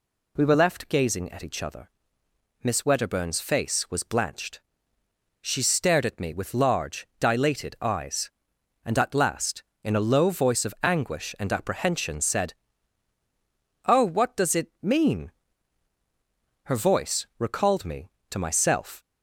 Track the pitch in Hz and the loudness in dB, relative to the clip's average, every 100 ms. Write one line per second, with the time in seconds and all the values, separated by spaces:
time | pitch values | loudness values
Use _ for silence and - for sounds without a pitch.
0 | _ _ _ - 147 151 175 - - 147 | _ _ _ 0 4 6 4 2 -2 2
1 | 127 92 90 - 80 - 76 64 - _ | 2 0 -6 -10 -10 -8 -8 -10 -20 _
2 | _ _ _ _ _ _ 120 117 143 139 | _ _ _ _ _ _ -2 0 2 2
3 | 110 92 85 - - 143 78 - - 90 | 0 -2 -2 -4 -2 -2 0 -4 -4 -6
4 | - 113 92 - - - _ _ _ _ | -2 -2 -2 -6 -14 -14 _ _ _ _
5 | _ _ _ _ - - 123 - 185 160 | _ _ _ _ -6 -2 0 2 4 4
6 | 117 - 85 80 95 120 135 101 71 - | 2 -4 -6 -6 -4 2 2 2 -2 -10
7 | - _ 123 120 147 139 - - 117 95 | -16 _ 0 2 0 0 -8 -6 -4 -2
8 | 69 - - _ _ _ _ _ - 113 | -4 -8 -8 _ _ _ _ _ -4 -2
9 | 120 139 131 - - - _ _ 107 107 | 0 0 0 0 -8 -8 _ _ -2 0
10 | 110 135 180 175 127 117 107 - - 175 | 4 4 2 2 0 0 -4 -2 0 0
11 | 123 76 - - 98 98 - 98 180 170 | -2 -6 -10 -6 -2 -2 -4 -2 -2 0
12 | - 76 - 107 90 - _ _ _ _ | -4 -4 -2 -2 -4 -8 _ _ _ _
13 | _ _ _ _ _ _ _ _ - 247 | _ _ _ _ _ _ _ _ 4 4
14 | 214 170 247 - 180 170 160 _ 185 294 | 4 2 0 0 0 0 -2 _ 0 4
15 | 302 98 71 _ _ _ _ _ _ _ | 4 2 -6 _ _ _ _ _ _ _
16 | _ _ _ _ _ _ - 123 185 180 | _ _ _ _ _ _ -4 0 2 2
17 | 67 - - _ 117 - 202 196 85 71 | 0 -6 -8 _ -6 0 2 2 -2 -10
18 | 85 _ _ 101 82 - - 120 - - | -12 _ _ -6 -2 0 2 0 -4 -20
19 | _ _ | _ _